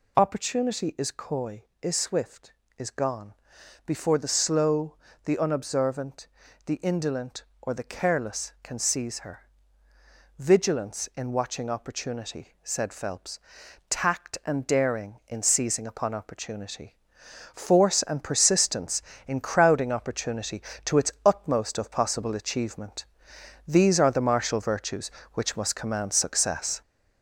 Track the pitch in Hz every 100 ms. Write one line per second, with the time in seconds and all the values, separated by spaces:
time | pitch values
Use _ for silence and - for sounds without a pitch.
0 | _ - 196 202 - 247 247 220 170 -
1 | 139 - - 143 120 107 _ _ 175 -
2 | - 180 117 - - _ _ - 120 -
3 | 135 117 104 - _ - - - - 156
4 | 165 151 139 - - 156 156 151 156 _
5 | - - - 147 156 147 - 139 131 131
6 | 139 - - _ - - - 151 185 180
7 | 151 131 123 - - _ - 120 - -
8 | 180 160 110 - - _ - 160 - 135
9 | 120 - 104 - _ _ _ _ _ _
10 | _ - _ - 139 190 190 139 104 -
11 | - - 123 123 123 - 117 117 - -
12 | 135 120 107 - - _ - - 107 -
13 | 104 90 - - _ - - - _ -
14 | 180 175 - - - 143 131 135 131 113
15 | 101 113 _ 113 - - 120 113 110 -
16 | 117 110 - - - 107 98 - - _
17 | _ _ - - - - - 180 190 -
18 | - 147 - 139 - 190 - 107 85 -
19 | - - - 135 - - 165 151 123 120
20 | - - - 113 - 104 - - - 147
21 | 135 - 202 196 - 120 107 - 107 -
22 | 113 - 113 107 - 127 113 - 104 -
23 | - _ - - - - - 165 196 175
24 | 139 127 123 120 - 113 107 104 - 101
25 | - - - - 113 - 104 - 110 107
26 | 101 - - - 104 80 - - _ _
27 | _ _